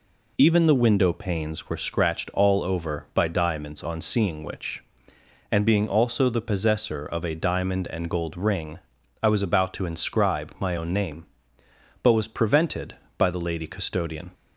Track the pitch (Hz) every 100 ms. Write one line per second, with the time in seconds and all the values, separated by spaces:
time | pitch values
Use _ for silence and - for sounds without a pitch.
0 | _ _ _ - 151 170 165 135 117 101
1 | 92 82 - 85 78 80 - 82 - -
2 | 87 85 - - 101 98 82 92 80 73
3 | - - 82 85 87 78 76 76 80 82
4 | - 120 101 78 78 - - - _ _
5 | _ _ _ _ _ 104 101 107 104 104
6 | 120 - 131 113 - 101 107 107 - 73
7 | 71 85 85 80 90 90 92 92 90 85
8 | 85 85 82 87 104 95 78 80 _ _
9 | _ _ 110 104 95 92 95 - 90 82
10 | - 110 101 80 76 - 95 85 85 98
11 | 90 78 82 _ _ _ _ _ _ _
12 | 127 113 107 - 107 143 170 - 73 -
13 | _ _ 92 87 85 85 80 - - 92
14 | 82 78 87 _ _